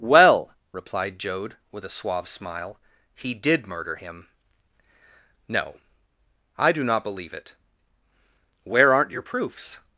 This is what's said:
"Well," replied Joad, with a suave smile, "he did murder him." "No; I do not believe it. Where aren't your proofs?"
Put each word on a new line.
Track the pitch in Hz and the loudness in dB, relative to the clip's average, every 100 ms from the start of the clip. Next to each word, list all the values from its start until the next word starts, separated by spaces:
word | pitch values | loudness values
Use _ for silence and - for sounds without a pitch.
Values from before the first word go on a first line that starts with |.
"Well," | 113 151 180 104 71 _ _ | 8 10 10 6 0 _ _
replied | 92 - 98 98 92 | -14 -8 -6 -6 -6
Joad, | 98 92 107 - _ | -8 -6 -8 -14 _
with | 104 | -14
a | 95 | -12
suave | - 107 90 87 | -10 -6 -6 -6
smile, | - 92 85 90 107 _ _ _ | -14 -12 -10 -12 -16 _ _ _
"he | _ 127 | _ -12
did | 110 143 160 101 | -4 0 0 -2
murder | 85 82 | -10 -8
him." | 80 90 85 82 _ _ _ _ _ _ _ _ _ _ _ - | -10 -12 -18 -20 _ _ _ _ _ _ _ _ _ _ _ -6
"No; | 107 73 - _ _ _ _ _ _ _ - | -6 -6 -14 _ _ _ _ _ _ _ 0
I | 151 | 0
do | 156 | 2
not | 127 113 | 0 -2
believe | 104 95 85 | -2 -10 -12
it. | 82 - _ _ _ _ _ _ _ _ _ _ _ | -14 -18 _ _ _ _ _ _ _ _ _ _ _
Where | - 120 139 | -2 4 4
aren't | 131 98 | 4 0
your | 87 | -6
proofs?" | - 247 160 - - - _ | -8 -6 -6 -8 -16 -16 _